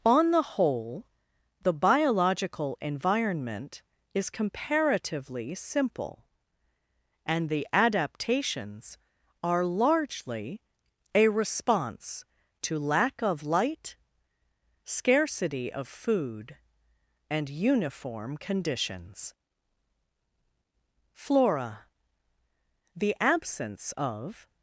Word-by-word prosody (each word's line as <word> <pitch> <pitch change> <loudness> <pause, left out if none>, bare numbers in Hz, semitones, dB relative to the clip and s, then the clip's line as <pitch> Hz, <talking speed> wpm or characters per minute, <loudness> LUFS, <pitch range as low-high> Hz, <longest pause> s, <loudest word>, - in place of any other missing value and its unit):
On 310 +9 +7
the 325 -3 +3
whole 145 - 0 0.6
the 180 - +3
biological 185 - +3
environment 150 - -2 0.3
is 195 -1 -1
comparatively 180 - -1
simple 260 +7 -3 1.0
and 160 0 -1
the 150 -2 -2
adaptations 200 - +1 0.5
are 175 +1 +2
largely 200 - 0 0.5
a 210 +3 +8
response 220 - 0 0.4
to 160 -1 -1
lack 150 - +1
of 185 -9 0
light, 185 - -1 0.9
scarcity 200 - +1
of 135 -2 -7
food, 125 - -3 0.7
and 150 0 -2
uniform 145 - -2
conditions. 120 - -4 1.8
Flora 150 - +1 1.1
The 205 +4 0
absence 225 - 0
of 140 - -6
175 Hz, 75 wpm, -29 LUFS, 140-230 Hz, 1.8 s, a